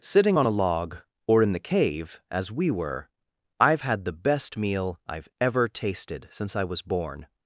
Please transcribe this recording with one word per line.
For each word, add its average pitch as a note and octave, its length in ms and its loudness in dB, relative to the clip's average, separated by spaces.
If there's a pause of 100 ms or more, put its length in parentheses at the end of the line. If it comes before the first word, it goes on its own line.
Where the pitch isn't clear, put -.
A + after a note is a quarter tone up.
Sitting G3 360 4
on C3+ 100 4
a A#2 60 4
log, E2+ 480 0 (280)
or A2+ 160 6
in G#2 100 4
the F2 140 -4
cave, E2 540 -2 (100)
as F#2+ 220 -4
we E3 180 -2
were, D2 380 -6 (500)
I've D3 220 4
had A2 240 -2
the F#2 80 -2
best C#3 420 -2
meal G2 540 -2
I've D#2+ 180 -12 (140)
ever B2 280 0
tasted - 600 -6
since - 240 -6
I G2 100 -2
was F2 180 -6
born. D#2 460 -6 (160)